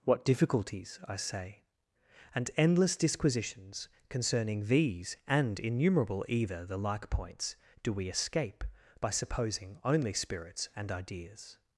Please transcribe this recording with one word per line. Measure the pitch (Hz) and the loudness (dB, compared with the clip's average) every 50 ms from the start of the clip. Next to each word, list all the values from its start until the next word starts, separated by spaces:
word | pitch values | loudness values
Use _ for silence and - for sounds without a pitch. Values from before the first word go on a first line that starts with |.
| _ | _
what | 127 123 120 - | 2 2 4 4
difficulties, | - 131 - 170 - - 117 98 - - 95 - - - - - | 2 4 4 4 4 4 0 0 -2 -8 -10 -10 -12 -14 -14 -10
I | - 101 | -10 -8
say, | 95 - - - 98 92 95 104 _ _ _ _ _ _ _ _ _ _ _ _ - - - - | -6 -6 -6 -6 -6 -8 -8 -14 _ _ _ _ _ _ _ _ _ _ _ _ -20 -20 -6 -4
and | 123 123 - - | -4 -4 0 2
endless | - 156 165 175 175 190 180 - | 4 6 6 6 6 4 4 2
disquisitions, | - 165 151 - - - 147 120 120 107 - - - 95 95 98 - - - _ _ _ _ | 2 0 0 2 2 2 2 2 2 -4 -6 -10 -14 -18 -14 -12 -12 -14 -14 _ _ _ _
concerning | - 127 117 - - 120 110 107 107 104 104 | -6 -4 -2 0 0 0 0 0 -2 -2 2
these | 104 127 147 165 131 90 87 90 - - _ _ | 4 4 4 4 2 0 -4 -8 -10 -12 _ _
and | - 139 147 139 117 98 - | 2 2 4 4 2 0 -2
innumerable | - 113 117 120 151 185 190 165 113 - 95 98 - | -2 -2 0 2 4 4 4 4 2 2 0 -4 -2
either | - 120 117 117 95 92 85 85 | 0 0 0 0 0 -2 -8 -6
the | 92 95 | -6 -4
like | 98 101 104 104 104 - - | -2 -2 -2 -2 -4 -2 -2
points, | - - 90 87 85 - - - - _ _ - _ _ - | -2 -2 -2 -6 -8 -8 -8 -8 -8 _ _ -20 _ _ -4
do | 120 101 | -2 -2
we | 98 95 92 | -2 -4 -4
escape, | 87 - - - - 165 139 98 - _ - - - _ _ _ _ - | -4 -4 -4 -2 -2 -2 -2 -2 -6 _ -8 -8 -8 _ _ _ _ -4
by | - 107 | -4 -2
supposing | - - - - - - 120 110 107 - 95 95 101 - - | -2 -2 -4 -2 -2 -2 0 -2 -2 -6 -8 -12 -16 -6 0
only | 123 147 160 139 107 95 | 2 2 2 2 0 -2
Spirits | - - - 104 87 82 87 - - - - _ | -4 -4 -4 -6 -8 -8 -10 -8 -10 -10 -8 _
and | 107 104 101 | -8 -6 -4
ideas? | 95 90 90 - 101 87 85 85 104 - - - - _ _ _ _ | -4 -6 -6 -8 -10 -10 -10 -12 -16 -18 -18 -20 -20 _ _ _ _